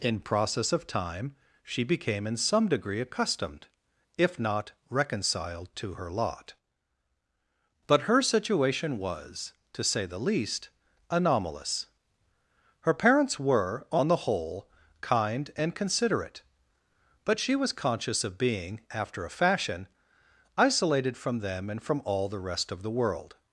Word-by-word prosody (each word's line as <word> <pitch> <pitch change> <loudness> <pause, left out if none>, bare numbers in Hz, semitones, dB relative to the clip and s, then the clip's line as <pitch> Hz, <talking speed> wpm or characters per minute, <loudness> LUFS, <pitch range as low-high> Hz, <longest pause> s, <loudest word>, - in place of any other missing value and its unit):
In 115 -4 +1
process 105 - +1
of 170 0 0
time 105 +7 -5 0.3
she 125 - -2
became 115 -9 -1
in 110 +2 -2
some 210 - +4
degree 100 - -1
accustomed, 125 - -2 0.5
if 175 +1 +3
not 105 -2 -2 0.2
reconciled 95 - -1
to - - -7
her - - -9
lot. - - -4 1.3
But 145 0 +7
her 245 - +5
situation 170 - +2
was, 95 -4 -7 0.2
to - - -6
say - - +2
the - - -9
least, - - -1 0.4
anomalous. 135 - +1 1.0
Her 160 0 +4
parents 265 - +5
were, 135 0 +1
on - - +3
the - - +3
whole, 80 -1 -3 0.3
kind 120 - 0
and 155 +2 -1
considerate, 205 +4 0 0.8
but 215 +1 +2
she 255 +5 +2
was 270 -2 +2
conscious 115 0 0
of 100 -5 -6
being, 110 -3 -1
after 105 -3 -5
a - - -9
fashion, 175 - +2 0.7
isolated 165 - +4
from 130 -2 -3
them 100 -1 -5
and 105 +2 -6
from 145 +2 -2
all 100 -1 -1
the 105 0 -7
rest 90 -2 -2
of 90 - -9
the 110 - -5
world. 120 +1 -2
125 Hz, 140 wpm, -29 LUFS, 105-170 Hz, 1.3 s, But